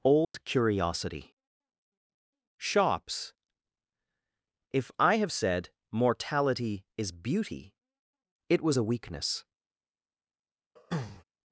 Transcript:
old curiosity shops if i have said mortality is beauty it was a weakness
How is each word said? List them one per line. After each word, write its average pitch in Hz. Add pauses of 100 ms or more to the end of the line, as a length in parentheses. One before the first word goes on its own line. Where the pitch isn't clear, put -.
old 147
curiosity 95 (1200)
shops - (1400)
if 135
i 180
have 208
said 90 (200)
mortality 120
is 101
beauty 98 (760)
it 170
was 147
a 120
weakness - (2000)